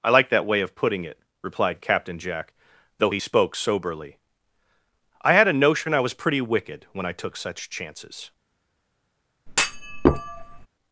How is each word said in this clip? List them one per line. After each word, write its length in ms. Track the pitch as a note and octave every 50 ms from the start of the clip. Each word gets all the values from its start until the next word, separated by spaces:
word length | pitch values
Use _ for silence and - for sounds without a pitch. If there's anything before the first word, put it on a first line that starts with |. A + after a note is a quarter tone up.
| -
"I 60 | A2
like 200 | A#2+ C3 C3 -
that 180 | A#2+ G2+ E2+
way 140 | G#2 G#2+ G2+
of 120 | G2 F2+ _
putting 300 | - - A#2+ G#2 F#2 E2+
it," 160 | D#2 - _ _ _ _ _ -
replied 360 | G2 - - G#2 F#2 E2+ D#2+
Captain 380 | - - G2+ F#2 - F#2 F2
Jack, 380 | E2 E2 F#2 E2+ D#2+ D#2 _ _ _ _ _ _ _ _ _ _
though 140 | _ A2+ G2+
he 100 | G2+
spoke 400 | G2 - - - A#2 G2 F2 -
soberly. 600 | - - A#2 G#2+ G2 E2+ F2 E2 D#2 D2+ C#2 - _ _ _ _ _ _ _ _ _ _ _ _ _ _ _ _ _ _ _ _ _
"I 140 | - C#3+ E3+
had 120 | G3 A3
a 60 | G3 D#3
notion 400 | C3+ C#3 D3+ D#3+ - - D#3+ D3+
I 100 | C#3 B2
was 100 | B2 -
pretty 280 | - - E3 C#3+ C3+
wicked 440 | B2 A2 A2+ G#2 - - D2+ D2 - _
when 140 | _ F#2+ F2+
I 80 | F2 E2+
took 240 | - - F#2 -
such 320 | - - F#2 E2+ - - -
chances." 640 | - - F2+ D#2 D2+ - - - - - - - _ _ _ _ _ _ _ _ _ _ _ _ _ _ _ _ _ _ _ _ _ _ _ - - - - - - - C6+ C6+ - C6+ C6+ - - D#5 D#5 D5+ D5+ D#5+ E5+ - - E5 - _ _ _ _ _